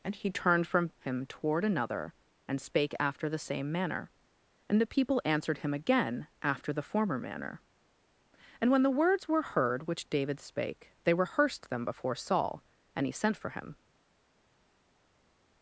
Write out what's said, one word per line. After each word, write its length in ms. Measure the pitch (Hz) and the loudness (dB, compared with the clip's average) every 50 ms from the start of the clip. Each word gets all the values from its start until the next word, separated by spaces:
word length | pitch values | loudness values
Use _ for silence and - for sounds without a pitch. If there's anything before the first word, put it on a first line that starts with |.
| _ | _
And 120 | 190 208 | -8 -8
he 160 | - - 196 | -4 -4 -4
turned 360 | 185 - - 180 175 170 170 | -4 0 2 4 4 4 2
from 240 | - - 180 175 165 _ _ | 4 2 2 2 2 _ _
him 260 | - 139 127 127 131 | -6 -4 -4 -4 -6
toward 380 | - - - - 151 151 165 196 | -8 -10 -4 -2 0 0 2 2
another, 500 | 214 190 143 120 110 107 90 78 85 - _ _ _ _ _ _ | 0 0 0 0 -2 -2 -4 -6 -8 -10 _ _ _ _ _ _
and 120 | - 135 135 | -6 -6 -6
spake 340 | - - - 160 147 147 - - | -6 0 2 2 2 2 0 -2
after 300 | 147 139 139 - - 151 | -2 -2 -2 -2 -4 -4
the 100 | 156 156 | -4 -4
same 320 | - - 147 139 139 147 | -4 -4 -4 -4 -2 -2
manner: 400 | 160 180 185 160 - - - - _ _ _ _ _ _ _ _ _ _ _ | -2 -2 -2 -2 -4 -6 -8 -10 _ _ _ _ _ _ _ _ _ _ _
and 140 | - 208 214 | 2 4 4
the 60 | 226 | 4
people 340 | - - 277 262 - 269 247 - | 4 2 0 2 2 0 0 2
answered 360 | 151 156 151 - - 151 - | 2 0 2 0 -2 -2 -2
him 160 | - 147 143 | -2 -2 -2
again 520 | 143 156 - 254 254 165 120 120 135 151 _ _ _ | 0 2 2 4 4 4 0 -2 -4 -8 _ _ _
after 320 | - 147 135 - - - 139 | -2 -2 -2 -2 -4 -4 -4
the 80 | 151 | -4
former 380 | - - - 208 214 196 139 123 | -4 -2 0 0 0 0 -2 -2
manner. 420 | - 104 76 71 71 - - - _ _ _ _ _ _ _ _ _ _ _ _ _ _ _ _ - - - - | -4 -6 -8 -8 -8 -10 -10 -12 _ _ _ _ _ _ _ _ _ _ _ _ _ _ _ _ -20 -20 -6 0
And 120 | 226 247 | 2 4
when 100 | 269 269 | 4 4
the 80 | 262 277 | 4 4
words 380 | 254 269 320 359 392 370 - | 4 4 4 4 2 2 0
were 160 | - 311 320 294 | 0 0 0 0
heard 420 | - - 160 131 120 123 131 160 | 0 0 2 2 2 0 -2 -2
which 240 | 165 170 - - _ | -4 -4 -4 -4 _
David 300 | 156 143 139 147 139 - | -2 0 0 0 -4 -6
spake, 540 | - - _ - 117 - - _ - - _ _ _ | -8 -8 _ -4 -4 -4 -6 _ -16 -20 _ _ _
they 100 | 175 170 | 2 2
rehearsed 560 | 175 185 180 - - 294 269 - - - - | 2 2 0 2 2 2 2 0 -6 -8 -6
them 160 | 127 120 120 | -6 -4 -4
before 300 | - 117 - - 131 117 | -4 -6 -4 -4 -4 -4
Saul: 480 | - - - 190 165 - - - - _ _ _ _ _ _ _ | -4 -2 0 2 2 2 0 -4 -10 _ _ _ _ _ _ _
and 100 | 165 143 | -2 -2
he 60 | 131 | -2
sent 260 | 131 - - 214 214 | -2 0 0 0 0
for 120 | - - - | -2 -8 -8
him. 280 | - - - - 151 _ _ _ _ _ _ _ _ _ _ _ _ _ _ _ _ _ _ _ _ _ _ _ _ _ _ _ _ _ _ _ _ _ _ _ _ _ | -8 -8 -12 -12 -16 _ _ _ _ _ _ _ _ _ _ _ _ _ _ _ _ _ _ _ _ _ _ _ _ _ _ _ _ _ _ _ _ _ _ _ _ _